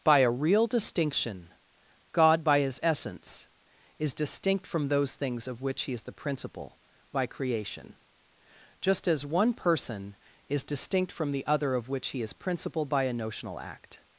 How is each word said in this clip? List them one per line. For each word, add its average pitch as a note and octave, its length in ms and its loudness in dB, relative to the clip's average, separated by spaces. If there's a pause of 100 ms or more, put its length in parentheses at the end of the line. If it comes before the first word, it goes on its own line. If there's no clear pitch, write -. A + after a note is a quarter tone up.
By D3 160 6
a B2 120 6
real E3 340 4
distinction, D3+ 880 -2 (600)
God D#3+ 280 6
by D3 180 4
His C3+ 220 0
essence - 680 -4 (480)
is D3+ 160 -2
distinct F#3+ 520 -2
from D3+ 220 0
those C#3+ 260 2
things B2 320 -4
of B2 160 -6
which C3+ 220 -2
He C3 100 -4
is A#2 100 -6
the - 100 -10
principle - 680 -6 (320)
by C3 160 0
creation: A#2 720 -4 (800)
just F#3+ 300 0
as D3 160 2
one F#3 280 2
person A2 640 0 (320)
is C#3+ 160 0
distinct F3+ 480 -2
from C#3+ 220 -2
the C#3 120 -2
other C#3+ 300 2
of A#2+ 140 -2
which C3+ 200 -4
He C3 120 -4
is A2 100 -2
principle E3+ 540 -4
by C3+ 180 2
a C3 100 0
notional A2 460 -4
act. - 420 -12 (160)